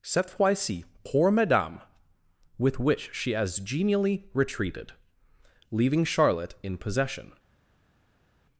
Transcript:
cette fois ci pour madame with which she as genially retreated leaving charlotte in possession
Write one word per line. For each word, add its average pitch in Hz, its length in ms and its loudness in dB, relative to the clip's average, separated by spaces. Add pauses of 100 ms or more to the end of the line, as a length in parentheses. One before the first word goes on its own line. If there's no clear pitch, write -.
cette - 280 -2
fois 196 240 2
ci 95 300 -6 (200)
pour 160 240 4
madame 131 500 2 (760)
with 135 220 0
which 131 340 0
she 117 220 -4
as 104 240 -2
genially 196 760 -2
retreated 110 600 -4 (800)
leaving 131 340 2
charlotte 95 580 0
in 95 140 -4
possession 110 560 -4 (1300)